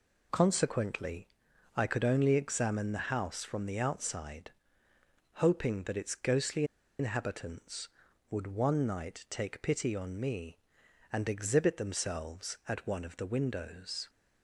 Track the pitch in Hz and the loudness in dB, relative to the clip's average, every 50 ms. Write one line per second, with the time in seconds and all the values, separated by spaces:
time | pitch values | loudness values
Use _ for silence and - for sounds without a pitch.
0 | _ _ _ _ _ _ - - 175 196 185 - - 135 - 120 107 101 - - | _ _ _ _ _ _ 4 6 6 6 6 2 0 2 2 -2 0 0 -2 -4
1 | 98 87 85 87 92 _ _ _ _ _ _ _ _ _ _ - 113 104 - 120 | -6 -6 -6 -6 -10 _ _ _ _ _ _ _ _ _ _ 0 0 2 2 4
2 | 117 120 131 139 139 139 139 143 139 - - - 123 110 104 104 104 104 107 101 | 4 6 6 8 8 8 6 6 4 0 0 2 2 2 2 2 0 0 -2 -2
3 | - - 131 123 101 85 - - - - - 104 101 98 98 107 120 135 160 - | -2 0 0 0 0 -2 -4 -8 -8 -4 -4 -4 -2 -2 0 0 0 0 0 -2
4 | - - - 90 78 76 76 76 - - _ _ _ _ _ _ _ _ _ _ | -4 -6 -4 -6 -8 -8 -10 -12 -14 -18 _ _ _ _ _ _ _ _ _ _
5 | _ _ _ _ _ _ _ - 160 165 175 - - 127 107 98 90 - 101 101 | _ _ _ _ _ _ _ 4 4 4 4 4 0 -2 0 0 -2 -4 -4 -4
6 | 92 - - _ - - 127 135 139 - - 156 151 - _ _ _ _ _ - | -4 -4 -8 _ 2 2 4 4 2 0 0 0 -2 -2 _ _ _ _ _ -4
7 | 139 117 101 123 - 101 - - - 85 85 - _ - - - - - _ _ | -2 -2 -2 -2 -2 -4 -6 -6 -8 -10 -10 -10 _ -12 -12 -12 -12 -12 _ _
8 | _ _ _ _ _ _ 107 104 95 98 98 104 120 139 151 151 139 113 98 90 | _ _ _ _ _ _ -6 -4 -4 -4 -2 0 2 2 4 2 2 0 0 -2
9 | 80 92 - - - _ - - 110 95 - - - - 147 - - 127 104 98 | -4 -8 -10 -12 -14 _ -4 -4 -4 -4 -4 -4 -2 -2 0 0 0 -2 -2 -2
10 | 92 92 92 98 123 139 120 90 82 82 - _ _ _ _ _ _ _ _ _ | -4 -4 -4 -4 -2 -2 -2 -4 -6 -10 -14 _ _ _ _ _ _ _ _ _
11 | - _ - 110 107 110 104 98 104 101 123 151 165 175 - - 107 98 92 - | -10 _ -4 -2 0 -2 -2 -2 -2 4 4 4 4 4 0 2 -4 -4 -2 -4
12 | - 98 87 80 78 80 82 90 - - - - _ - 113 - - 113 101 90 | -2 -2 -4 -4 -6 -8 -10 -10 -10 -12 -12 -10 _ -6 -6 -4 -2 -4 -4 -4
13 | 85 85 - - 98 92 117 131 139 127 113 90 80 82 82 90 90 - - - | -4 -8 -6 -6 -4 -2 0 0 0 0 -2 -4 -6 -8 -12 -14 -10 -8 -8 -8
14 | - - _ _ _ _ _ _ | -8 -10 _ _ _ _ _ _